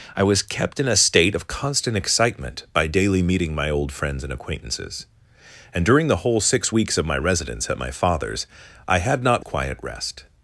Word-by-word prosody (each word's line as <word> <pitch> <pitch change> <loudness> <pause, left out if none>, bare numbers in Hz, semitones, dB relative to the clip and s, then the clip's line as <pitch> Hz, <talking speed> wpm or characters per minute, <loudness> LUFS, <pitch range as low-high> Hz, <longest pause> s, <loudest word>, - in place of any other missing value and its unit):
I 100 - +2
was 100 0 +4
kept 105 - -5
in 145 - 0
a 115 - +2
state 100 -1 +6
of - - -6
constant 140 -4 -2
excitement 95 - 0
by 80 - +3
daily 95 +3 +2
meeting 90 -3 -1
my 75 0 -2
old 70 -2 -2
friends 70 -2 -5
and 70 -3 -8
acquaintances; 60 -1 -8 0.7
and 90 -1 -1
during 145 +7 +5
the 140 - 0
whole 115 -3 +2
six 105 +2 +2
weeks 110 -1 +1
of 80 - 0
my 75 -4 -1
residence 85 -6 -2
at - - -2
my 65 0 -7
father's, 85 +3 -2 0.4
I - - +3
had - - 0
not - - +2
quiet 65 -1 -5
rest. - - -8
90 Hz, 195 wpm, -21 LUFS, 70-105 Hz, 0.7 s, state